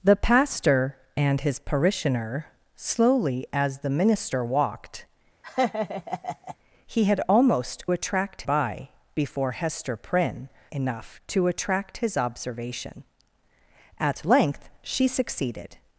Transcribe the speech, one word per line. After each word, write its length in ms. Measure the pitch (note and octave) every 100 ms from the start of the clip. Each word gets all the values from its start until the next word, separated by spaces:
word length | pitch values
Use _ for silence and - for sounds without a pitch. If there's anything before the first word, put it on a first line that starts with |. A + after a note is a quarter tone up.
THE 120 | F#3
PASTOR 800 | G3+ - B3 C#4+ - D#3+ C3 C3+ - _
AND 260 | - C#3+ C#3
HIS 180 | D3 C3
PARISHIONER 880 | - C#3 E3+ - D#3+ B2 A2 C3+ - _ _
Slowly 720 | _ - - A#3 C4 D#3+ B2+ -
as 280 | C#3+ C#3+ C3+
the 80 | C#3+
minister 540 | C#3 G#3 G#3+ - C3
walked, 640 | A#2+ C3 B2 E2+ - - - _ _ _ - - A#3+ G#3+ G3+ F#3 - F3+ - - - - _ _ -
he 160 | A#3
had 180 | G3+ G3+ -
almost 580 | G#3 C4 C3+ - - -
attract 520 | F3+ - F#3+ G3 -
by 480 | - D3 A#2+ G2+ C3 _ _ -
before 360 | C#3+ - C3+
Hester 440 | A#2+ E3 - - A#2
Prynne 540 | - F3+ D3 - C3 - _
enough 480 | C#3 B2+ A2+ - - -
to 180 | G3 F3+
attract 520 | F3 - F#3+ - -
his 180 | A3+ D3
observation. 880 | B2 A#2+ B2+ A#2 B2 A#2+ - - - _ _ _ _ _ _ _ _ -
At 240 | D3+ -
length 440 | D#3 C4+ D#3 - - -
she 240 | - - C4
succeeded. 720 | - B3 - B2+ A2 D#2+ - _